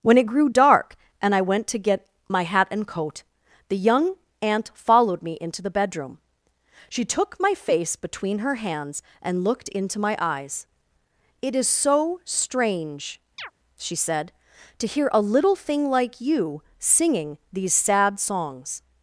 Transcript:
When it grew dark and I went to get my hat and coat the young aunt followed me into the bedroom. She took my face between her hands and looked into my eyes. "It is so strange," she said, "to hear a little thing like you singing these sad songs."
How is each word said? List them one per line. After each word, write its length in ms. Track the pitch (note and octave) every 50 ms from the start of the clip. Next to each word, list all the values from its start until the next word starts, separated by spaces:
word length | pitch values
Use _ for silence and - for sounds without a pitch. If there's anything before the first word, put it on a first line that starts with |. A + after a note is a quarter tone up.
| -
When 140 | A3+ A#3
it 80 | B3+ B3
grew 240 | G#3+ A#3 C#4+ D4+
dark 480 | C#4 A3+ - - D4 A3+ - - _ - _ _ _ _ _
and 140 | - G3+ G3+
I 60 | F#3+
went 260 | F#3+ F#3 F#3+ G#3 -
to 100 | - -
get 280 | A3 F#3+ G#3 G3 F#3+ _ _ _ _ _ _
my 140 | G3 F3+ F3
hat 240 | E3 G3 F#3+ F#3+ -
and 160 | - G#3+ G#3
coat 360 | - - F3 D#3 D#3 - - _ _ _ _ _ _ _ _ _ _
the 60 | G3
young 380 | G3 F#3 A3+ A#3 C4+ D#4+ F#4 F#4+ _ _ _ _ _
aunt 300 | A3 G#3+ G#3+ G#3+ A3 - _
followed 480 | - - - A3+ A#3+ A#3+ G#3 F3 F3
me 160 | - E3 E3 -
into 220 | E3+ E3 - -
the 80 | F3+ G3
bedroom. 480 | F3 G3+ G3+ G3 - E3 C#3 B2+ - - _ _ _ _ _ _ _ _ _ _ _ - - _
She 160 | - B3 A#3
took 300 | - - D4+ G4 - -
my 160 | _ F#4 G4+ G4
face 420 | - - - F3+ E3 E3+ - -
between 440 | _ - - - - - F#3+ G#3 G#3
her 160 | A3 C#4 C#4
hands 480 | A3 A3 F#3+ D#3+ D3+ D3 C#3+ D3 - _ _ _ _
and 220 | - - F3+ F3+ F3+
looked 260 | G3+ B3+ - -
into 320 | - - G3 F#3+ F#3+ - G#3
my 160 | G#3 G#3 G#3+ -
eyes. 440 | E3+ E3 D3 C#3 C#3 C#3 - - - _ _ _ _ _ _ _ _ _ _ _ _ _ _ _
"It 120 | - C4+ A3+
is 140 | C4 B3
so 540 | - - - - C#4+ C#4+ D4 D#4 E4 F4+ F4+ _
strange," 960 | - - - - - - B3+ A#3+ A3 F#3+ E3+ D#3+ D3+ D3 D3 - - - _ _ _ _ - - - _ _ _ _ _
she 180 | _ - - F3
said, 380 | - - - D#3+ D3+ D#3 F3+ _ _ _ _ _ - - - _ _
"to 80 | A#3 G#3+
hear 200 | - D4 C#4+ C4
a 80 | - A3
little 340 | G#3 G3+ G#3+ C#4 F4+ G4 G4
thing 360 | - - - D4 D4 D4 C#4
like 300 | C4 B3+ B3 A#3+ - -
you 400 | A#3 C4+ D#4+ C4+ F3 D#3 C#3+ D3+ _ _ _ _
singing 580 | - - - - E4 E4+ C#4 F3+ D3+ D3+ D3 - _ _
these 200 | - F#3+ F#3+ F#3
sad 460 | - - - - G3+ G3+ G3+ G3+ G3+ G3+
songs." 680 | - - G3+ F3+ E3 D3 C3+ B2+ C#3 - - - _ _ _ _